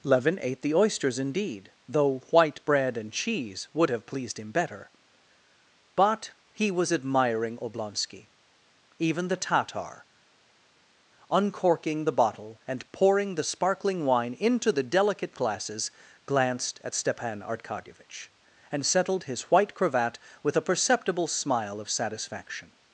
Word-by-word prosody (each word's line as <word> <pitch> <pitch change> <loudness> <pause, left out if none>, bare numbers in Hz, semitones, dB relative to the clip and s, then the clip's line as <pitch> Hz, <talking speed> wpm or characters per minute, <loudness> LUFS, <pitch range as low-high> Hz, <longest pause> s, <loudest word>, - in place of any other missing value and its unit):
Levin 140 +6 +3
ate 130 +1 -4
the 145 - -1
oysters 180 - +3
indeed, 135 - -4 0.2
though 140 -3 +2
white 165 -3 +5
bread 135 -5 +3
and 110 -1 -8
cheese 115 - -3
would 165 +2 +3
have 120 -4 -4
pleased 125 -5 -6
him 110 -1 -11
better. - - -2 1.1
But 215 +4 +3 0.2
he 215 -2 0
was 175 -2 0
admiring 125 -6 +1
Oblonsky. 110 -3 -5 0.7
Even 165 +2 0
the 185 0 -1
Tatar, 185 - -2 1.3
uncorking 170 -6 +1
the 155 - +1
bottle 110 +1 0
and 130 -3 -7
pouring 195 0 +3
the 150 -3 -2
sparkling 185 -3 0
wine 125 -1 +2
into 230 - +2
the 140 -9 0
delicate 190 +5 +1
glasses, 105 0 -3 0.3
glanced 130 -2 0
at - - -7
Stepan 110 -4 -2
Arkadyevitch, 115 +2 -10 0.4
and 145 -2 -3
settled 185 0 +3
his 125 -4 -6
white 195 +4 +5
cravat 125 - 0 0.2
with 145 +2 0
a 160 - +4
perceptible 185 -2 +2
smile 115 -9 -1
of 105 - -12
satisfaction. 110 0 -5
145 Hz, 130 wpm, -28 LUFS, 120-185 Hz, 1.3 s, white